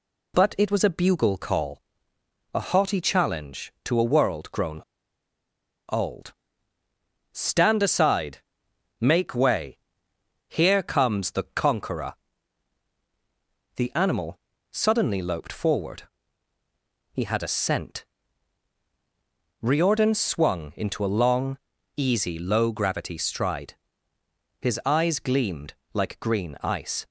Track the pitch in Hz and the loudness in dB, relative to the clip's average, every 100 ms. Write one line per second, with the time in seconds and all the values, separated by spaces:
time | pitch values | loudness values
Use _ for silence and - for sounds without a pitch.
0 | _ _ _ - 196 - 202 202 202 170 | _ _ _ 4 4 2 2 4 2 4
1 | 180 180 110 98 - 90 71 71 _ _ | 2 4 2 2 0 0 0 -8 _ _
2 | _ _ _ _ _ 113 - 185 196 190 | _ _ _ _ _ -6 2 2 2 -2
3 | - 190 135 82 71 69 - _ - 117 | 0 0 0 -2 -6 -12 -16 _ 0 2
4 | 117 151 110 80 80 - 85 78 - _ | 4 4 4 -2 -6 -4 -4 -4 -12 _
5 | _ _ _ _ _ _ _ _ - 113 | _ _ _ _ _ _ _ _ -4 -2
6 | 87 - - _ _ _ _ _ _ _ | -2 -6 -18 _ _ _ _ _ _ _
7 | _ _ _ - - - 185 220 196 - | _ _ _ -8 -2 2 4 4 0 2
8 | 156 98 78 - _ _ _ _ _ _ | 2 2 -4 -10 _ _ _ _ _ _
9 | 123 170 185 123 131 95 71 - _ _ | 2 2 0 0 2 2 -4 -14 _ _
10 | _ _ _ _ _ - 175 196 180 151 | _ _ _ _ _ 0 2 2 0 0
11 | 123 104 95 - - - 147 113 - 82 | 2 0 -2 -4 -4 0 0 0 -4 -6
12 | 98 - _ _ _ _ _ _ _ _ | -6 -10 _ _ _ _ _ _ _ _
13 | _ _ _ _ _ _ _ - 123 160 | _ _ _ _ _ _ _ -4 -2 0
14 | 190 117 82 - _ _ _ - - 220 | 0 0 -4 -10 _ _ _ -2 0 2
15 | 151 98 90 85 - - 165 127 73 - | 2 0 -2 -4 -6 -2 0 0 -2 -12
16 | - _ _ _ _ _ _ _ _ _ | -18 _ _ _ _ _ _ _ _ _
17 | _ - 113 107 85 - - 139 80 - | _ -6 -4 -4 -4 -4 -2 -2 -4 -14
18 | _ _ _ _ _ _ _ _ _ _ | _ _ _ _ _ _ _ _ _ _
19 | _ _ _ _ _ _ 117 147 180 214 | _ _ _ _ _ _ 0 2 2 4
20 | 214 220 - - 147 90 78 - 104 - | 2 2 -2 2 2 2 -6 -6 -6 -2
21 | 98 104 123 123 135 135 _ _ _ - | 0 2 2 2 -2 -6 _ _ _ -4
22 | 131 117 90 82 90 107 113 107 98 90 | 0 0 -2 -4 0 2 2 0 -2 -2
23 | - 82 - - 98 76 73 - _ _ | -8 -6 -6 -2 -4 -4 -8 -18 _ _
24 | _ _ _ _ _ _ 127 110 135 156 | _ _ _ _ _ _ -4 -2 0 0
25 | 170 151 - 135 113 76 73 - _ 104 | 0 -2 0 0 0 -6 -10 -16 _ -4
26 | 98 - 113 110 85 71 90 90 - - | -4 -4 -2 -2 -2 -6 -4 -4 -6 -10
27 | - | -10